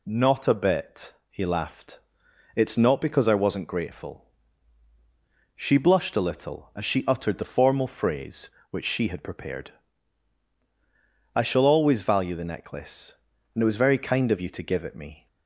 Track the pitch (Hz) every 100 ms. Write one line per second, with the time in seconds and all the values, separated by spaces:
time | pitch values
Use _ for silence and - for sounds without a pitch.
0 | - 110 131 135 - 104 95 78 - -
1 | - _ _ - 90 85 80 - - -
2 | _ _ _ _ _ - 110 - 120 131
3 | 156 143 113 104 101 98 87 90 78 -
4 | 71 69 _ _ _ _ _ _ _ _
5 | _ _ _ _ _ _ - 139 151 185
6 | - 107 90 80 - 71 - - 104 135
7 | 131 127 - 98 - - 131 135 131 -
8 | 98 71 65 - - _ _ 87 - -
9 | 107 85 - - - 67 - _ _ _
10 | _ _ _ _ _ _ _ _ _ _
11 | _ _ _ 117 117 127 139 156 151 117
12 | 98 101 90 85 87 82 - 71 71 -
13 | - - _ _ _ 113 113 104 135 135
14 | - 131 123 95 90 - 80 90 82 -
15 | 73 78 _ _